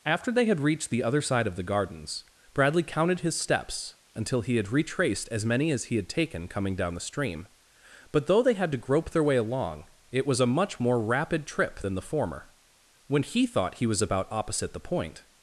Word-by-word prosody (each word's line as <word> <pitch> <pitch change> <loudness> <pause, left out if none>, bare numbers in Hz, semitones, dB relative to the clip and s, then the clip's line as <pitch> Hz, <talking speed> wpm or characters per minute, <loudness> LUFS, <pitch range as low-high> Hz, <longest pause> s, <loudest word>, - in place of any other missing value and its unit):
After 170 +10 +1
they 245 0 +4
had 215 -7 +3
reached 150 +2 +1
the 120 +1 0
other 145 +6 +2
side 130 -5 +2
of 100 -4 -3
the 95 - -5
gardens, 90 -6 -3 0.3
Bradley 140 +5 +4
counted 165 +3 +1
his 165 -2 0
steps - - -1 0.2
until 115 +3 -1
he 125 +1 -1
had 110 -4 0
retraced 140 - 0
as 115 -2 -3
many 125 +8 +2
as 130 - -1
he 120 - -3
had 110 - -2
taken 145 - -2
coming 95 0 -3
down 85 -2 -2
the - - -8
stream; - - -5 0.6
but 150 -1 +2
though 195 +6 +6
they 255 -1 +4
had 180 -5 -1
to 135 - -2
grope 140 +7 +1
their 165 - +3
way 145 -2 +4
along, 115 - -2 0.2
it 130 +2 0
was 135 -3 +2
a 130 - +5
much 190 +11 +1
more 120 0 +3
rapid 145 +8 0
trip - - -2
than 100 -1 -4
the 95 0 -7
former. - - -4 0.5
When 140 +1 +2
he 240 - +2
thought 245 - -2
he 120 - +1
was 110 -2 +2
about 100 -3 -1
opposite - - -2
the - - -10
point - - -5
130 Hz, 220 wpm, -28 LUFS, 105-160 Hz, 0.6 s, though